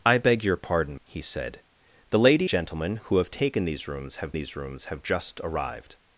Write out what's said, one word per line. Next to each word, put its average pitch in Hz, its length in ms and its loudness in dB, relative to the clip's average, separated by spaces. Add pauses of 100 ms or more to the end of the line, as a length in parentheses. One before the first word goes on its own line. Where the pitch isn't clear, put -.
"I 123 140 6
beg 117 260 4
your 95 140 4
pardon," 76 460 -2
he - 160 -12
said; - 400 -8 (500)
"the 107 80 4
lady 151 320 6
gentleman 85 560 -2
who 98 140 2
have 90 120 2
taken 123 340 -2
these 78 220 -4
rooms 69 300 -8
have 76 180 -8
these 76 220 -6
rooms 69 300 -10
have 78 180 -10
just - 400 -4
arrived." 73 540 -6 (220)